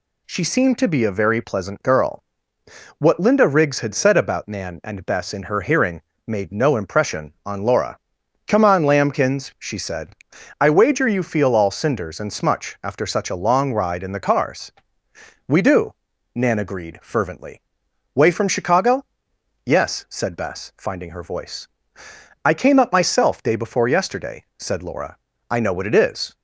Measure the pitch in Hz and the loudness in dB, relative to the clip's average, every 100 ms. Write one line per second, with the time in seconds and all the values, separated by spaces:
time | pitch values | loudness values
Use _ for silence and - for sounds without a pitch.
0 | _ _ - - 165 - 262 247 240 151 | _ _ -12 -6 -2 2 2 2 0 2
1 | 107 95 107 113 - 98 92 101 131 131 | 0 2 2 0 -2 -6 -6 -6 2 2
2 | 82 - _ _ _ _ _ - - _ | 2 -4 _ _ _ _ _ -20 -20 _
3 | 147 - 196 277 202 143 156 - 113 - | 2 4 2 4 4 4 2 -2 -6 2
4 | 202 180 101 87 - 104 92 87 110 101 | 4 4 0 -6 -6 -8 -8 -10 -10 -10
5 | 92 95 - 101 92 104 104 160 98 82 | -4 -4 -4 -10 -4 -6 0 2 0 -2
6 | _ _ - 107 95 104 135 120 98 151 | _ _ -8 -6 -6 0 2 2 0 0
7 | 147 80 76 _ 101 101 107 123 62 - | 0 -6 -10 _ -10 -4 0 0 0 -10
8 | _ _ _ _ - 214 214 190 143 143 | _ _ _ _ 0 4 4 4 4 4
9 | 143 139 131 139 - _ - 104 - 82 | 2 0 0 -2 -8 _ -10 -10 -8 -8
10 | 80 - _ - - - 151 156 254 269 | -10 -18 _ -20 -20 0 4 6 4 4
11 | 254 196 170 160 135 113 101 - 156 120 | 0 0 -2 0 2 4 2 0 -2 -2
12 | 82 - 104 - 165 107 - - 98 - | -6 -8 -10 -2 -2 -2 -6 -10 -12 -8
13 | 104 113 - 92 98 127 139 110 90 90 | -4 -4 -4 -4 0 0 0 -2 -2 -4
14 | 95 98 - 220 - - - _ _ _ | -6 -6 -2 0 -2 -8 -18 _ _ _
15 | _ - - _ - 156 208 269 98 _ | _ -20 -20 _ 0 2 4 2 0 _
16 | _ _ _ 117 123 107 95 95 85 - | _ _ _ -2 0 0 -4 -8 -10 -16
17 | - 117 90 87 73 - _ _ _ _ | -4 -4 -4 -8 -16 -18 _ _ _ _
18 | _ - 170 170 202 - 175 175 214 262 | _ 4 4 4 -2 -2 2 2 2 0
19 | _ _ _ _ _ _ - 165 147 - | _ _ _ _ _ _ 0 0 0 -6
20 | - - 98 85 78 - - _ - 92 | -12 -8 -6 -6 -10 -10 -18 _ -8 -8
21 | 87 87 85 87 - - - _ _ - | -10 -12 -8 -10 -8 -16 -16 _ _ -20
22 | - - - _ 147 165 269 269 254 185 | -20 -20 -20 _ -2 2 4 4 4 2
23 | 180 - 196 - 120 110 110 127 120 165 | 2 2 0 0 -2 -2 -2 -2 2 0
24 | 190 95 73 55 _ _ - 92 87 69 | -2 -8 -10 -12 _ _ -6 -6 -6 -10
25 | 71 - _ _ _ 120 107 92 95 143 | -12 -14 _ _ _ -2 0 -2 2 2
26 | 135 - - _ | 2 -2 -12 _